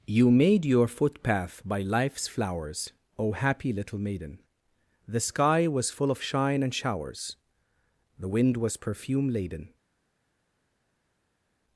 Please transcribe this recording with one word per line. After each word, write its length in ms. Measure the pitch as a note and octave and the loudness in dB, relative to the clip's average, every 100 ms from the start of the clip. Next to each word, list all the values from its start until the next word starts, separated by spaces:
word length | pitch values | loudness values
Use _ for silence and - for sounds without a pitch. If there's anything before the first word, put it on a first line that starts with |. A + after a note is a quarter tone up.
| - | 2
You 240 | G#2+ B2 | 4 8
made 340 | B2 E3 G#3 | 8 6 4
your 220 | D3+ B2 A#2 | 4 4 4
footpath 720 | - D3 - A#2 G2+ F2+ - | 2 -2 0 -2 0 -2 -10
by 180 | F#2+ G2+ | -4 -4
life's 460 | G2 A2 C3+ - - | 0 0 0 -4 -8
flowers, 640 | - G2+ F2 D2+ D#2 - _ _ - | -4 -4 -4 -6 -8 -10 _ _ -4
O 140 | G#2+ | -4
happy 380 | G2+ C3+ C3+ C#3 | 0 -2 -2 -4
little 280 | G2+ G2+ G2+ | -4 -6 -6
maiden, 400 | G2+ G2 D#2 F#2+ _ _ _ _ _ _ - | -4 -6 -8 -14 _ _ _ _ _ _ -6
The 120 | A2+ | -4
sky 480 | - - D3 E3 E3+ | -4 0 2 4 2
was 240 | C#3 A#2+ | 0 -4
full 180 | - C#3 | -2 -2
of 140 | B2+ | -2
shine 400 | - C#3 C#3 C#3 | -4 -2 0 0
and 100 | C3 | -2
showers, 600 | B2 C3+ F#2 C#2 - - - _ _ _ _ _ _ _ - | -4 -4 -4 -8 -10 -12 -14 _ _ _ _ _ _ _ -10
The 80 | F#2+ | -2
wind 300 | G#2+ B2+ A#2+ | 2 2 2
was 200 | A2+ - | -2 -4
perfume 520 | - G2+ - C3+ C#3 | -6 -8 -4 -2 0
laden. 420 | A2+ F2+ E2 E2 _ _ _ _ _ _ _ _ _ _ _ _ _ _ _ _ _ _ _ _ | -2 -4 -8 -12 _ _ _ _ _ _ _ _ _ _ _ _ _ _ _ _ _ _ _ _